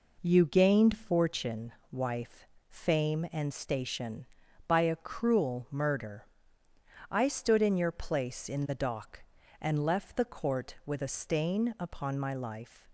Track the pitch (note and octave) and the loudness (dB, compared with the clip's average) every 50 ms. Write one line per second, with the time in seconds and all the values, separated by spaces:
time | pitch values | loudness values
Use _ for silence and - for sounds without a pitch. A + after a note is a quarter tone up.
0 | _ _ _ - - E3+ F3 F3+ F3 D3 - F#3 F#3 F#3+ G3+ G#3 A3 A3+ G#3+ - | _ _ _ -6 0 6 6 6 6 6 6 6 6 8 8 8 6 6 4 2
1 | - - F3 E3+ E3+ E3 - - - B2 A2+ G#2+ A2+ A#2 - _ _ _ - B2+ | -4 0 2 2 2 2 0 -4 -4 -4 -6 -6 -8 -10 -14 _ _ _ -6 -4
2 | B2+ B2 A#2+ A#2+ A#2 - - - - _ - - _ _ - - - - D#3+ D#3 | -2 -2 -2 -4 -6 -10 -14 -20 -20 _ -20 -20 _ _ -20 -4 0 2 2 2
3 | D3+ D#3 D#3 D#3 E3 - - D#3+ D3 C#3+ - - - - D3 C3 B2+ - - - | 2 0 0 -2 -4 -4 -4 -4 -4 -4 -4 -8 -4 -2 -2 -2 -2 -6 -6 -6
4 | B2 A2+ A2 B2 B2 - - - - _ - - - - E3 E3 E3+ E3 E3 - | -6 -8 -8 -10 -12 -18 -20 -20 -20 _ -20 -20 -2 0 2 2 4 2 0 -4
5 | _ - - - - A#3 A#3 G#3+ D#3 B2+ B2 B2 A#2+ - C#3 C#3 D3 D3 C#3+ B2 | _ -12 -8 -2 0 2 2 2 2 0 -4 -6 -8 -8 -4 -2 0 0 0 -2
6 | A2 G#2+ G#2 G#2 - _ _ _ _ _ _ _ _ _ _ _ _ _ - - | -4 -10 -12 -14 -18 _ _ _ _ _ _ _ _ _ _ _ _ _ -20 -20
7 | - - - G3+ B3 C#4+ - - - - A3 G#3+ G#3+ G#3 G3 F3+ F3 E3+ - - | -14 -4 -2 0 0 0 -2 -2 2 2 4 4 4 2 2 2 0 0 -2 -4
8 | - - D#3+ C#3+ B2+ B2 - - - - C#3 C#3+ C#3+ C#3 C#3 - C#3 B2+ A#2 G#2+ | -4 -2 -2 -2 -2 -4 -8 -10 -10 -6 -4 -4 -2 -4 -2 -2 -2 -4 -4 -6
9 | - - - - - _ _ - _ - - - - D#3 D#3 D3 D3 D#3 E3+ G3+ | -10 -16 -20 -20 -20 _ _ -20 _ -20 -18 -6 -2 0 0 2 2 2 0 0
10 | - - - - A#3+ - - - - C#3+ C3+ C3 B2 - - - - C#3+ D3 C3+ | -2 -4 -2 -2 -2 -2 -4 -4 -2 -2 -2 -2 -4 -8 -16 -16 -8 -6 -4 -4
11 | C#3+ C3 - - - - E3+ D3+ D#3 E3+ F#3 G#3 A3+ A#3+ G#3+ - F3+ - - - | -4 -6 -6 -10 -4 -2 -2 0 0 0 0 0 -2 -2 -2 -6 -8 -8 -6 -6
12 | D3 C#3 C#3 C#3 C#3 C3+ C3+ C3 B2+ A2+ G#2+ A2 A#2 - - - - - | -4 -2 -2 -2 -2 -4 -4 -6 -6 -8 -8 -10 -12 -16 -20 -20 -20 -20